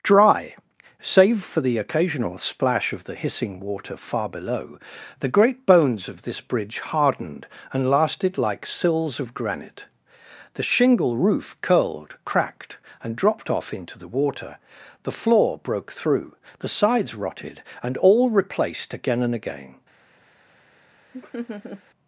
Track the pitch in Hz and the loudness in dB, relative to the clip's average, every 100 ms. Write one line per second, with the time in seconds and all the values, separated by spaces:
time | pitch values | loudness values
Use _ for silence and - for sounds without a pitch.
0 | - 202 214 143 80 - _ _ - _ | 6 8 8 4 -2 -18 _ _ -20 _
1 | - - 196 226 - 165 131 113 101 160 | 2 6 6 4 -2 0 2 0 0 0
2 | 175 139 101 92 - - 131 120 - 95 | 0 0 -4 -4 -8 0 2 2 -2 -6
3 | - - 147 - 107 92 101 98 - 98 | -8 -6 -6 -4 -6 -6 -6 -6 -8 -12
4 | - 120 107 87 92 120 65 - - - | -6 -4 -4 -6 -6 -6 -6 -16 -20 -20
5 | - - 131 190 233 262 - 180 143 107 | -20 -6 0 4 4 2 6 6 6 0
6 | - 95 - - _ 120 104 - - 156 | -6 -12 -10 -10 _ -4 -4 -8 -4 2
7 | 147 - 87 71 - - - 131 131 139 | 2 0 -8 -10 -16 -20 -6 -2 2 2
8 | 156 - 185 - 110 104 - - 175 160 | 2 0 -4 0 -2 -2 -8 -2 0 0
9 | 160 127 120 - 113 82 - - - _ | -2 -6 -8 -6 -6 -6 -10 -18 -20 _
10 | _ _ - - - - - - 247 233 | _ _ -20 -20 -14 -8 -4 2 4 4
11 | 139 120 190 175 - - - 175 98 76 | 2 2 2 0 -4 -12 2 2 2 -6
12 | 76 - - 185 107 _ - - - - | -14 -16 -4 -2 -2 _ -20 -20 -20 -12
13 | 117 117 202 214 - 92 - 101 87 104 | -10 0 0 0 -4 -4 -4 -10 -10 -14
14 | 92 120 143 - 73 76 _ - - _ | -6 -2 -2 -4 -14 -16 _ -20 -20 _
15 | - - 226 233 120 76 - 104 - - | -10 -4 2 4 4 -2 -4 -4 -4 -6
16 | 156 131 73 _ - - 117 - 208 247 | 0 0 -2 _ -20 -10 -8 2 2 2
17 | 135 107 95 - - 71 - - 123 131 | -2 -6 -8 -8 -16 -16 -20 -8 -6 4
18 | 185 226 254 214 190 - 101 - - 110 | 6 6 4 2 0 -2 -2 -4 -10 -6
19 | - 120 120 117 - 73 67 - _ _ | -2 0 0 -2 -6 -10 -16 -20 _ _
20 | _ _ _ _ _ _ _ _ _ _ | _ _ _ _ _ _ _ _ _ _
21 | _ 254 - 240 233 208 202 202 _ _ | _ -20 -14 -12 -10 -12 -12 -16 _ _